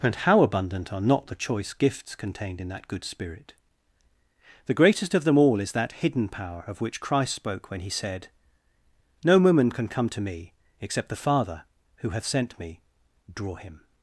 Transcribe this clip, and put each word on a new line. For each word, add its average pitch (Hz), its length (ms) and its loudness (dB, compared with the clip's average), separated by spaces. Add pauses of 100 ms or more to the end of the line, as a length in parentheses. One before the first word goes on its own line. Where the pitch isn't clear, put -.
And 120 120 2
how 202 260 4
abundant 95 500 0
are 95 100 -6
not 127 260 2
the - 80 -10
choice - 380 -6
gifts - 420 -2
contained 95 440 -8
in 92 100 -8
that - 180 -12
good 98 160 -10
Spirit. - 500 -12 (1120)
The 135 80 -2
greatest 175 400 4
of 175 100 2
them 147 140 6
all 139 220 6
is 101 140 -6
that 113 180 -4
hidden 127 360 -2
power 87 380 -10
of 101 160 -10
which 113 180 -6
Christ 139 360 -2
spoke 95 340 -8
when 95 120 -8
He 95 80 -12
said: 95 400 -8 (960)
No 175 140 8
woman 170 340 6
can 117 160 -6
come 117 220 -2
to - 120 -6
Me 87 320 -8 (260)
except - 300 -6
the 113 60 -8
Father, 110 480 -2 (340)
who 113 140 -4
hath 110 140 -6
sent 127 340 -4
Me, 82 220 -12 (520)
draw 98 220 -6
him. 82 260 -18 (220)